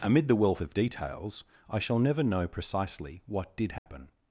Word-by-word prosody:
Amid 140 +9 +6
the 120 - +7
wealth 100 -5 +4
of 85 +4 -6
details, 105 -1 -2 0.3
I 110 - 0
shall 115 +3 +1
never 145 +5 +4
know 95 -8 +2
precisely 85 -2 -4
what 95 -2 -6
did 110 -5 -1
happen. 65 0 -14
100 Hz, 180 wpm, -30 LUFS, 90-115 Hz, 0.3 s, the